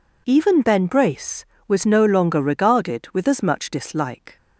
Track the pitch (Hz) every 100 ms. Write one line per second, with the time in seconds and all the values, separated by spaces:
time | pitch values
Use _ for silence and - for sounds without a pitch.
0 | _ _ - 277 403 349 226 202 180 -
1 | 220 135 - - - _ - 196 214 214
2 | 214 190 170 160 139 147 202 247 175 120
3 | - 185 190 277 175 - - 139 - 156
4 | 135 113 - _ _